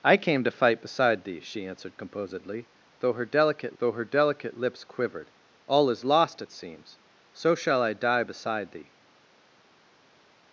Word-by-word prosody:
"I 190 - +8
came 160 -9 +1
to 120 - +1
fight 115 -2 +3
beside 115 -8 +1
thee," 95 -4 -9
she 105 -3 -10
answered 95 -1 -13
composedly, 100 +3 -10 0.3
though 125 - +1
her 120 +1 -5
delicate 150 +5 +1
though 120 -1 0
her 115 +1 -5
delicate 145 -2 0
lips 125 0 -4
quivered. - - -6 0.4
"All 140 -2 +5
is 115 +1 -6
lost, 155 +4 +3
it - - -12
seems. - - -16 0.3
So 165 +1 +2
shall 130 -6 +1
I 110 -2 0
die 120 +3 +1
beside 110 -4 -6
thee." - - -18
120 Hz, 160 wpm, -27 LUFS, 110-145 Hz, 0.4 s, I